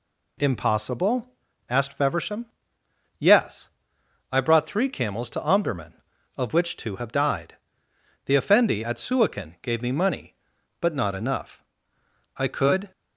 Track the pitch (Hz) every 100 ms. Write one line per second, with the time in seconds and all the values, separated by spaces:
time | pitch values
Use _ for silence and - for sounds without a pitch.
0 | _ _ _ _ 143 127 117 107 - 123
1 | 190 247 - _ _ _ _ 127 139 -
2 | 139 160 - 214 233 _ _ _ _ _
3 | _ _ 151 196 - - - _ _ _
4 | _ _ _ 131 127 160 156 202 262 -
5 | 113 101 123 - 147 196 160 90 80 _
6 | _ _ _ - 123 160 170 - 113 98
7 | 120 139 147 87 82 - _ _ _ _
8 | _ _ - 139 - 214 226 107 113 120
9 | - 254 196 - 80 - - 117 123 139
10 | 185 98 - _ _ _ _ _ 175 190
11 | 104 95 120 123 - - _ _ _ _
12 | _ _ _ - 135 - 139 185 196 _
13 | _